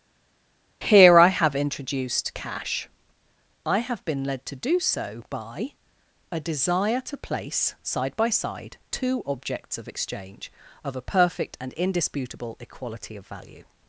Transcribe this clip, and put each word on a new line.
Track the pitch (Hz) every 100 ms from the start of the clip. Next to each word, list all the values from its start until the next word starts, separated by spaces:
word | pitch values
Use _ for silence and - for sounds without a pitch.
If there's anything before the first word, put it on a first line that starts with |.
| _ _ _ _ _ _ _ _
Here | - 208 180 175
I | 175
have | 185 156
introduced | 143 147 - 135 135 127 - -
cash; | - 123 92 - - - _ _ _ _ _ _ _
I | 156 190
have | 240 233
been | - 139
led | 135 135 -
to | 135
do | 254 349
so | - - 104 113 -
by | 127 110 123 269 _ _ _ _ _ _
a | 165
desire | 151 147 - 180 208 247
to | - -
place, | - 123 110 - - -
side | - 143 135 -
by | 226
side, | - 123 98 98 - _
two | - 254 254
objects | - 139 - 127 - -
of | 117
exchange, | - - 113 95 98 - - - -
of | 143 127
a |
perfect | - 190 180 - 160 -
and | 131
indisputable | - 185 175 - 143 123 - 117 -
equality | 120 - 120 113 - 104
of | 95
value. | 95 - 98 - _